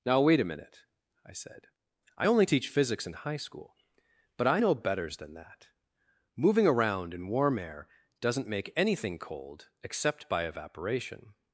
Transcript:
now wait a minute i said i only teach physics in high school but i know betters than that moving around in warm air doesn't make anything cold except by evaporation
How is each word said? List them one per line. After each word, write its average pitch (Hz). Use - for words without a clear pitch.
now 127
wait 151
a 107
minute 78
i -
said -
i 120
only 214
teach 139
physics 120
in 85
high 147
school -
but 120
i 165
know 208
betters 95
than 76
that 87
moving 202
around 104
in 90
warm 131
air 78
doesn't 120
make 101
anything 156
cold 71
except -
by 85
evaporation 90